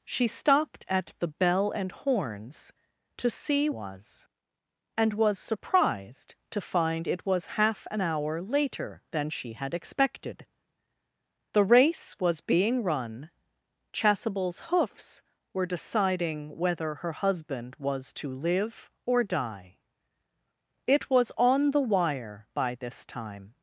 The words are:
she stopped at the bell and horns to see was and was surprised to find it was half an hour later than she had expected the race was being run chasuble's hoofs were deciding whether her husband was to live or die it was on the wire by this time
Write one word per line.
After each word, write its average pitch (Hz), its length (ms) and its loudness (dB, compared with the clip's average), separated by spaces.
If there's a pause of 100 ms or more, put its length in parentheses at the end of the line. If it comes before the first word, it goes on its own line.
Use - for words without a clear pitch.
she - 240 0
stopped - 600 2
at 185 320 0
the 170 80 0
bell 180 440 2
and 185 200 -2
horns 127 800 -4 (440)
to 247 120 0
see 285 400 0
was 98 560 -10 (720)
and 220 180 2
was 208 240 2
surprised 135 960 -2 (160)
to 208 80 -2
find 165 460 0
it 170 200 -2
was 185 320 -2
half 214 320 0
an 214 100 -4
hour 160 400 0
later 196 600 -4 (100)
than 151 180 0
she - 220 -8
had 139 220 -6
expected - 720 -2 (1040)
the 208 120 4
race 247 540 4
was 175 220 0
being 220 420 2
run 135 480 -4 (640)
chasuble's 196 680 0 (100)
hoofs - 520 0 (300)
were 185 140 0
deciding 170 920 -2
whether 165 380 0
her 170 160 -4
husband 147 680 -2
was 139 360 -4
to 139 180 -6
live 175 580 -2 (160)
or 247 160 2
die 113 560 -4 (1120)
it 285 220 4
was 247 280 4
on 269 320 4
the 285 120 2
wire 143 720 0
by 127 200 0
this - 320 -8
time 104 460 -10 (120)